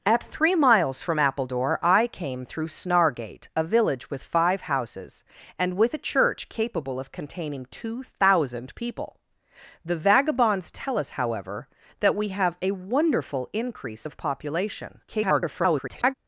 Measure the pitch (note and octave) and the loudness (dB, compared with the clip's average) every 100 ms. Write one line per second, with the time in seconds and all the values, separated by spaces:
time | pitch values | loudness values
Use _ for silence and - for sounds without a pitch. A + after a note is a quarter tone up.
0 | G3+ A#3 - - D#4+ F4+ C#4 G#3+ D3 C3 | 4 2 0 0 2 6 6 6 4 -2
1 | - D#3 C#3+ - B2+ B2 C3 D#3 F3 G3 | 0 4 4 2 -2 0 0 2 4 4
2 | A#3+ - D#3+ B2+ B2+ - D#3 - F3+ F3 | 2 -4 -6 -6 -8 -6 -4 -4 2 4
3 | E3 A#2+ G#2+ D2+ - - D#3+ A3+ G3+ B2+ | 4 0 -10 -12 -4 -2 2 2 2 -2
4 | - C3+ - E3 E3+ F#3+ - C3+ A#2+ F#2+ | -6 -10 -2 2 2 0 -2 -2 -2 -8
5 | F#2 - - - - - F3+ F3+ A#3 D4+ | -10 -12 -14 -20 -20 -4 -4 2 2 2
6 | - C#4 F3+ - - - A#3 F3+ C3+ B2+ | -2 2 2 0 -8 -4 -2 -2 -4 -6
7 | C3+ - D3+ - D#3 C#3+ B2+ - A3+ A#3 | -6 -8 -8 -6 -6 -6 -8 -8 -6 -8
8 | B3+ _ F#3+ F#3 C3+ A#2+ C3 - A#3+ - | -10 _ 4 4 2 -2 -8 -8 -6 -6
9 | G#2+ _ _ _ _ - - - D#3+ E3+ | -10 _ _ _ _ -20 -20 -16 -4 0
10 | F3+ A3 C#4+ B3+ A3+ F#3+ F3 - - A#3 | 4 4 4 2 2 2 -2 -6 -2 -2
11 | C#3+ - A#2+ A2 F#2 G#2 C3 _ _ _ | -2 -2 -2 -2 -6 -8 -10 _ _ _
12 | G3+ F#3 G#3 F#3+ F#3 D#3+ F#3+ G3 F#3 B3+ | 0 0 -4 0 -2 0 -4 -4 -2 0
13 | E4 G#3+ - C3+ B2+ G#3 B3 - A#2+ A2 | 2 0 -2 -6 -4 -6 -6 -8 -10 -8
14 | D3+ - D#3+ C3+ D3 E3 G#3 - - - | -8 -6 -6 -4 -4 -4 -4 -6 -12 -14
15 | _ G#3+ G3+ D3 D#3+ - F#3 D3+ - - | _ -2 2 2 0 0 2 2 -2 -2
16 | C4 C4+ | -2 -2